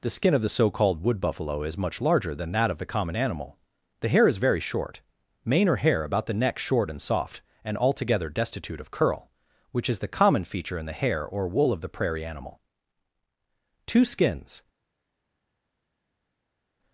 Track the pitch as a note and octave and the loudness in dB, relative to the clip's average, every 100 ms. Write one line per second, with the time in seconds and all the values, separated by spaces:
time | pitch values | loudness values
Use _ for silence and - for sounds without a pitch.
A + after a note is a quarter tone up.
0 | A#2+ - F#3+ C#3+ G#2+ - A2 - G#2 E2 | -2 2 2 4 2 2 2 4 2 2
1 | F#2+ G#2 F2 D#2 D2+ D2 D2+ E2 F2+ - | -2 0 -2 -2 -4 -2 -4 -2 -4 -2
2 | C3+ E3 F#2 D2 E2 G#2 A2+ D#2 F#2 A2 | 2 2 0 -6 -4 0 0 -2 -4 -4
3 | E2+ G2 B2+ D#2+ C2+ - _ _ _ _ | -2 -2 -4 -4 -8 -14 _ _ _ _
4 | A2 D#3+ G#3+ G2 B2+ F#2 - A2 D2+ - | 0 4 4 4 2 2 0 -4 -6 -10
5 | _ _ _ _ G#2+ D3 G3+ C#3 D#3 F2+ | _ _ _ _ 0 2 4 4 2 2
6 | D2+ G2 - G#2 B2+ - - B2+ F#2 D2+ | 0 -2 -2 0 0 -2 0 0 0 -4
7 | - G#2+ - - _ _ A2 G#2 C3 C3+ | -2 -2 -2 -10 _ _ -6 0 0 0
8 | A2+ G#2+ D#2+ D#2 A#2 G2 - D#2 - - | 0 0 0 -2 -4 -4 -8 -10 -10 0
9 | D3 - - _ _ _ _ B2 B2 A2+ | 2 2 -8 _ _ _ _ -4 -2 -2
10 | G2+ - G3+ B2+ F2 F#2+ - E2+ D#2+ - | -4 4 4 4 0 -6 -4 -6 -6 -2
11 | C3 E2 - G2+ F#2 G#2 D3 F#2 D#2+ - | -2 -2 -2 -4 -2 2 2 0 -4 -2
12 | F#2 D#2+ D#2+ D2+ C2 - _ _ _ _ | -2 -2 -6 -8 -12 -16 _ _ _ _
13 | _ _ _ _ _ _ _ _ - A#3 | _ _ _ _ _ _ _ _ 0 4
14 | B3 - D3+ D#2 - - _ _ _ _ | 4 2 0 0 -8 -12 _ _ _ _
15 | _ _ _ _ _ _ _ _ _ _ | _ _ _ _ _ _ _ _ _ _
16 | _ _ _ _ _ _ _ _ _ | _ _ _ _ _ _ _ _ _